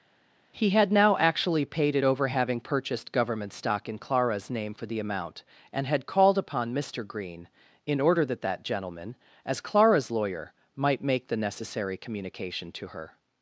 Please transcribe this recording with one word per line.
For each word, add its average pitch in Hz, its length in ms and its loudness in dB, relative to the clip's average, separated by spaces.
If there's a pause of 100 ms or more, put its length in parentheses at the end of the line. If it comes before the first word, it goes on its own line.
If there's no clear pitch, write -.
(560)
He 214 120 2
had 202 240 4
now 208 240 6
actually 160 480 2
paid 147 320 0
it 135 80 2
over, 135 260 2
having 123 320 0
purchased 131 500 -4
government 107 440 -2
stock 107 340 -2
in 110 80 -6
Clara's 120 540 0
name 107 240 -4
for - 100 -10
the 110 160 -4
amount, 98 440 -6 (280)
and 139 140 -4
had 135 180 0
called 190 320 4
upon 123 380 -2
Mister 131 300 -6
Green, 90 440 -10 (380)
in 143 160 0
order 165 240 4
that 123 160 -4
that 95 200 -4
gentleman, 95 540 -6 (300)
as - 160 -4
Clara's 208 480 4
lawyer, 98 420 -2 (240)
might 139 260 0
make 131 260 0
the 120 100 -2
necessary 104 580 -4
communication 92 760 -8
to - 160 -12
her. 80 260 -12 (260)